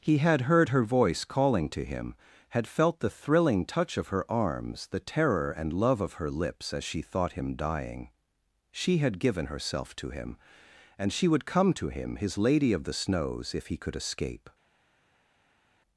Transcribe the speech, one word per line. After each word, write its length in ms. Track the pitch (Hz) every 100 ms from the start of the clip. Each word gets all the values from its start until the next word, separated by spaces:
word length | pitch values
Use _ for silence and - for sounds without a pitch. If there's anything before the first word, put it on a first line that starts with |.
He 160 | - 151
had 240 | 165 151
heard 280 | 123 165 160
her 140 | 135
voice 400 | 110 127 104 78
calling 460 | - 135 139 107 76
to 160 | -
him, 300 | 64 64 60 - - - _
had 180 | 120 110
felt 340 | - 165 -
the 80 | 107
thrilling 580 | - - 160 165 98 85
touch 300 | - 180 -
of 100 | 82
her 220 | 95 -
arms, 580 | 117 98 64 58 58 -
the 120 | 95
terror 520 | - 151 156 92 71
and 200 | 78 80
love 300 | 87 120 120
of 120 | 85
her 180 | - 76
lips 420 | 71 80 - -
as 100 | 71
she 200 | - 80
thought 300 | - 92 87
him 220 | - 67
dying. 540 | 64 76 78 62 62 58 _ _ _ _ _ _
She 260 | - - 175
had 220 | 143 98
given 260 | 127 90
herself 500 | 69 71 - 71 - -
to 120 | 62
him; 280 | 64 60 - - - - - - -
and 160 | 101
she 140 | - 180
would 180 | 151
come 260 | - 180 190
to 140 | - 76
him 260 | 65 62
his 220 | 60 101 -
lady 360 | 113 151 135
of 100 | 90
the 80 | 69
snows 600 | 69 - 92 69 60 60
if 140 | 80 -
he 100 | 80
could 180 | 82
escape. 540 | 73 - - 69 60 - _ _ _ _ _ _ _ _ _ _ _ _ _ _